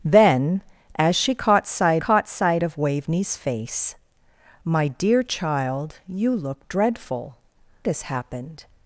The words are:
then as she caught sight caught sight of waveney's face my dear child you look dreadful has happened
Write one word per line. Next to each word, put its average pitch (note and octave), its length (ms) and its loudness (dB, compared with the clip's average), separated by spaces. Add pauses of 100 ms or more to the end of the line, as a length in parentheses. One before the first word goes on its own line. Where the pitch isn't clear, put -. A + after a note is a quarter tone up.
then E3 600 4 (320)
as D#3+ 200 2
she - 200 0
caught G3+ 320 2
sight E3 360 0
caught G#3+ 300 2
sight E3+ 340 0
of E3+ 140 -4
waveney's D3+ 580 -2
face - 640 -6 (640)
my D#3 260 0
dear A3 360 0
child C#3+ 720 -4 (100)
you G#3 300 -2
look C#3 320 -8
dreadful F#3+ 720 -4 (480)
has E3+ 160 -4
happened C3+ 600 -8 (220)